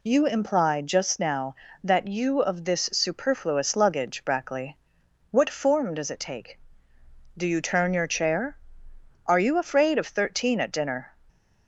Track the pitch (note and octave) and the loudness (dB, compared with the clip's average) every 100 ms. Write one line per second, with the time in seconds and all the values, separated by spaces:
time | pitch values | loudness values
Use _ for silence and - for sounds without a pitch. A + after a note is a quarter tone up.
0 | A3 C4+ D4 A3 G#3 F#3+ D#3+ D3 C#3+ F#3 | 2 2 4 0 2 2 4 2 2 2
1 | F#3+ - E3 C#3 C3 - - - F#3 F#3 | 2 -2 0 0 -4 -10 -20 -10 0 0
2 | G3+ G#3 B3+ C#4 G3+ F3 E3+ E3+ - - | 2 -2 0 0 0 -2 -2 -2 -2 -2
3 | - - C4+ C4 E3 C#3+ C#3 G#3+ G#3 D3+ | -2 -2 -2 -2 0 0 0 2 2 2
4 | B2+ - - C3 - C3 C3+ - _ _ | -6 -6 -2 -2 -2 -8 -8 -14 _ _
5 | _ _ _ A3 D4+ - C4+ D4+ A3+ D#3 | _ _ _ 2 2 2 2 2 0 -4
6 | D3 C3+ - B2 - - - - _ _ | -6 -8 -8 -10 -12 -20 -20 -20 _ _
7 | - - - - F3 E3 - F3+ F3+ F3+ | -20 -20 -20 -6 -2 -2 0 0 2 0
8 | E3 - D#3+ E3 C4+ - - - - - | -2 0 0 0 -4 -10 -20 -18 -18 -18
9 | - _ - F3+ G#3+ E4 E4+ C#4 D#4 C#4+ | -20 _ 0 2 4 0 2 2 4 2
10 | - - G3+ - B3 A3+ A2+ D#3 C#3+ B2+ | -2 -2 -2 -2 -2 0 -2 -2 -4 -4
11 | - _ _ _ _ _ | -8 _ _ _ _ _